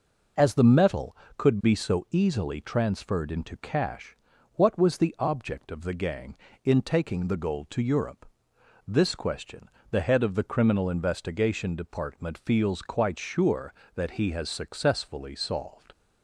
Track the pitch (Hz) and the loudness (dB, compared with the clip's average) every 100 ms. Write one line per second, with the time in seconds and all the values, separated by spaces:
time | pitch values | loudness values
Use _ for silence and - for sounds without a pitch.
0 | _ _ _ - 147 - 120 131 190 85 | _ _ _ 2 2 8 8 8 6 2
1 | 62 - - - 147 107 113 107 - 90 | -8 -16 -20 2 2 4 2 2 2 -2
2 | - 175 196 131 76 76 - 120 113 92 | 0 0 2 0 -4 -6 -4 -2 0 -2
3 | - 95 76 85 85 85 - 151 95 60 | -4 -4 -2 -6 -6 -12 -6 -4 -4 -8
4 | - _ _ _ _ - 202 - 180 - | -16 _ _ _ _ 2 2 4 2 4
5 | 165 - 147 151 - 69 - 82 87 87 | -2 0 -4 -4 -6 -10 -10 -8 -6 -4
6 | 90 67 65 - - _ - 131 - 165 | -4 -6 -12 -18 -20 _ 2 2 2 -2
7 | 160 90 90 95 82 73 76 - 120 143 | 0 -4 -2 -2 -2 -4 -6 -4 0 0
8 | - - - _ _ _ _ _ - 113 | -2 -10 -20 _ _ _ _ _ -2 0
9 | 180 - 87 71 - - - _ _ 107 | 0 -2 -6 -6 -10 -18 -20 _ _ -2
10 | 92 127 113 95 98 - 113 101 92 87 | 2 2 2 -2 -2 2 4 4 0 0
11 | 90 82 - 85 110 107 98 82 87 - | -2 -2 -6 0 0 0 -4 -6 -8 -8
12 | 73 _ 85 78 - 113 104 90 - - | -8 _ -10 -8 0 2 2 -2 -4 -2
13 | 107 85 - - 180 69 69 _ - - | 0 -2 -6 0 0 0 -6 _ -14 -6
14 | 85 - 101 82 76 - 90 - 147 135 | -6 -2 -2 -2 -6 -8 -10 -2 0 0
15 | - 71 67 69 - 80 62 - - _ | -8 -12 -12 -10 -6 -6 -6 -18 -20 _
16 | _ _ | _ _